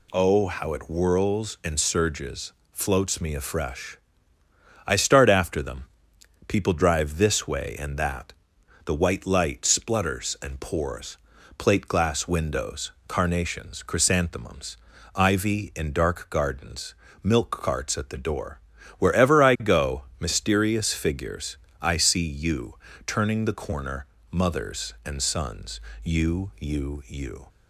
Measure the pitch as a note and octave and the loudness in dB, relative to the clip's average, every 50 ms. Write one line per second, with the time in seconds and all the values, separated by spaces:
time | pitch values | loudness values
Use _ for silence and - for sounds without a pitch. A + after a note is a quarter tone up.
0 | _ - - F#2 F#2 F#2+ G2 G#2 G#2 F2+ F2 - - D#2 D2+ C2+ - - D#2+ E2+ | _ -2 0 2 4 6 6 4 4 0 -4 -6 -6 -6 -6 -6 -6 -6 -2 0
1 | F2+ F2+ F2+ F#2 G2 G2+ G2+ G#2+ A2+ G#2+ - _ - E2+ D2+ D2 - - - F2+ | 2 4 4 4 2 2 0 -2 -4 -8 -12 _ -8 -4 -2 -2 -2 0 2 2
2 | E2 E2 D2+ - C#2+ C2+ - - - - _ _ _ _ _ - - - G2 F#2+ | 0 0 -2 -6 -10 -10 -10 -10 -12 -14 _ _ _ _ _ -6 0 2 2 2
3 | G2 F#2+ - - F2 D#2 D2+ C#2 - - - E2 D2+ C2 - - - - - _ | 2 0 -2 -4 -4 -4 -4 -6 -6 -4 -4 -4 -4 -4 -8 -12 -14 -14 -16 _
4 | _ _ _ _ _ _ _ _ _ _ _ _ _ _ - - - - G2+ G#2 | _ _ _ _ _ _ _ _ _ _ _ _ _ _ -20 -14 -2 0 2 2
5 | - - C#3 C#3 B2+ G#2+ G2 F#2+ F2+ - - D#2 C2+ C2+ B1+ C2 B1+ _ _ _ | 4 6 8 8 10 8 6 6 4 0 -4 -6 -4 -4 -8 -12 -14 _ _ _
6 | _ _ _ _ - _ _ _ - - - G#2 F#2 G2+ F2 D2 F2+ F2 E2+ D#2 | _ _ _ _ -20 _ _ _ -8 -2 -2 0 2 0 0 2 2 2 2 2
7 | D#2 D2 D2+ D#2 G#2 G#2+ G#2 - - D#2 D2+ C#2 C#2 B1 A1 - D2 C#2+ C#2+ C#2+ | 0 -2 2 2 2 2 2 0 -2 -4 -6 -6 -6 -8 -8 -8 -8 -8 -4 -4
8 | D2+ C#2+ C2 B1 - - - _ _ _ _ _ _ _ - _ - - D#2 D2 | -4 -4 -4 -8 -14 -20 -20 _ _ _ _ _ _ _ -20 _ -6 -6 0 2
9 | F2+ F2+ G2 F#2+ - F#2+ F#2+ F#2 F2 D2+ B1+ - - - - - - - A2+ A2 | 2 0 0 -2 -2 0 2 2 2 0 -4 -4 0 0 0 0 0 -2 -2 -2
10 | F#2+ D#2 B1+ B1 - - - - - C#2+ C2+ C2+ - - - E2 C#2+ C2+ A#1+ - | -2 -4 -6 -6 -8 -8 -8 -8 -8 -10 -8 -10 -8 -4 -4 -4 -2 -4 -6 -8
11 | - - - _ _ _ _ - - - - - - A#2 G2+ G2 - _ - F2 | -12 -16 -16 _ _ _ _ -20 -20 -20 -16 0 4 4 4 4 2 _ 0 0
12 | E2 D#2+ D2+ - - - F2 E2 D#2+ D2+ C#2 C2 A1 G1+ - - - - _ _ | 0 0 -2 -4 -2 -2 -2 0 0 -2 -4 -4 -6 -6 -10 -10 -12 -12 _ _
13 | _ - - G2 F2+ F2 F2 F2 F2 - - - - - - - - - - E2+ | _ -6 -2 0 0 0 0 -2 -2 -4 -6 -10 -12 -14 -16 -16 -10 -6 -2 0
14 | - - F#2 F2+ F2 E2 - B1 A#1+ - - C#2+ - - - - _ - - - | 2 2 2 2 0 -2 -6 -10 -14 -14 -16 -14 -14 -14 -16 -16 _ -20 -20 -20
15 | - - _ F#2+ F#2+ F#2+ G2 F#2 F#2+ G#2+ G#2 G#2 G2+ - - - D#2 D2+ C#2 E2 | -20 -12 _ 2 4 4 4 2 2 0 -2 -2 -4 -8 -8 -6 -6 -2 2 2
16 | E2 E2+ E2+ - - _ - D#2+ D2 C#2 C2 B1 A1 A1 A#1+ - - - - _ | 2 2 2 -2 -10 _ -2 0 0 0 -2 -6 -12 -14 -14 -12 -14 -14 -16 _
17 | - - - - - F#2+ A2+ A#2+ - - - - - - C2+ B1+ - - - - | -20 -20 -20 -4 0 4 4 4 4 2 -6 -4 -2 -2 -2 -2 -4 -4 -4 -6
18 | C#2+ - - - C2+ D#2+ D2 C2 - - - - - _ _ - - - - - | -6 -8 -10 -6 -4 -4 -4 -4 -6 -10 -14 -18 -20 _ _ -20 -20 -20 -4 2
19 | F#2+ F#2 - G#2 B2+ C3 D#3 D3+ C#3 C3 B2+ - A2+ G2+ F#2 D#2+ C#2 C2 B1+ B1 | 4 4 8 8 8 8 10 8 8 8 6 4 4 4 4 4 4 2 -2 -6
20 | - - - - F2 E2+ - - - G#2+ G#2 G#2 G#2+ G#2+ A2+ A2 G#2+ - - - | -8 -14 -10 -6 -4 -2 -2 0 2 4 4 4 4 2 0 0 -2 -2 -4 0
21 | - E2+ C#2+ C2 - G1+ G1+ - - - - - - - - _ - E2+ F2 F2+ | -2 -2 -2 -2 -8 -10 -10 -10 -10 -12 -12 -14 -20 -20 -14 _ -2 0 2 2
22 | - - - F2+ E2+ D#2 C#2+ C#2+ D2+ E2 D#2+ C2+ A#1 G#1+ - - - - - - | 2 2 2 2 -2 -2 -4 -2 -2 -2 -2 -2 -4 -10 -14 -18 -20 -20 -20 -14
23 | - - - A2+ G#2 G#2+ A2 A2 A2 G#2+ G#2 - - - D2+ C#2+ C#2 C2 C#2 C#2 | -12 -4 -2 0 0 0 0 0 -2 -2 -4 -4 -8 -6 -6 -6 -4 -6 -8 -8
24 | - _ _ _ _ _ - E2+ F#2 F2+ E2 C#2+ G1+ G1+ - - - - - - | -10 _ _ _ _ _ 0 0 0 2 0 -2 -6 -6 -8 -8 -10 -10 -12 -12
25 | - D2+ C#2+ C#2 - - - E2+ C#2+ A#1 G#1 G1+ G1+ - - - - - - - | -10 -8 -6 -4 -4 -2 -2 -2 -4 -6 -8 -12 -12 -12 -12 -12 -14 -14 -16 -10
26 | - E2 E2 D#2+ D#2+ E2 E2+ F#2 F#2+ G2+ - - - C#2+ D2 D2 C#2 C#2 C#2+ C#2 | -4 -2 0 2 2 2 0 -2 -4 -8 -10 -10 -6 -4 -4 -2 -4 -4 -8 -10
27 | - - - C#2 C2+ A1+ G1+ G1+ - - _ _ _ | -12 -12 -10 -10 -10 -10 -10 -14 -18 -20 _ _ _